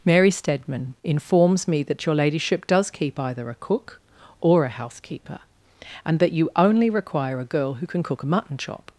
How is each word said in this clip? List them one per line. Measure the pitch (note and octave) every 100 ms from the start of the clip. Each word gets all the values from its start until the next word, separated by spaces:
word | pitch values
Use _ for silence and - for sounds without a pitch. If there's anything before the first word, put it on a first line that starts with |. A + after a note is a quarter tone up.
Mary | F3+ E3+ F#3+
Stedman | F#3+ - C#3+ - B2+ C3 -
informs | - D3+ - F3+ F3 F#3 -
me | D#3
that | C#3 D3
your | -
Ladyship | D3+ D3 D#3 - F3+
does | - F#3 G3+
keep | - D3 -
either | C3 B2 A#2+
a |
cook, | A#2 - G#3+ - - _ _ - _
or | E3+ F3
a | C3
housekeeper, | A2 A#2+ - - C#3 - - _ _ _ _ - -
and | - D#3+
that | F3
you | E3 D#3+
only | - F#3+ A3+ A3+
require | G#3+ - D3+ C3+ C3
a |
girl | B2 D#3 C3+
who | B2+
can | E3+ F3
cook | D#3+ C3+
a | C3+
mutton | F#3 - C3+
chop. | - - -